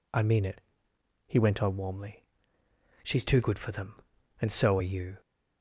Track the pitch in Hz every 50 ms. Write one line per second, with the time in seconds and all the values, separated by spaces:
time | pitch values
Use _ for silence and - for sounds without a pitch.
0 | _ _ - 120 107 107 113 110 98 95 - - _ _ _ _ _ _ _ _
1 | _ _ _ _ _ _ - 127 110 107 101 - 107 98 95 98 95 92 92 98
2 | 101 101 - - _ _ _ _ _ _ _ _ _ _ _ _ _ _ _ _
3 | _ - - 131 - - - 127 - - 101 - - - 98 - 98 98 - -
4 | _ _ _ _ _ _ _ _ - 110 - - - 107 98 95 92 92 95 92
5 | 90 90 92 - _ _ _ _ _ _ _ _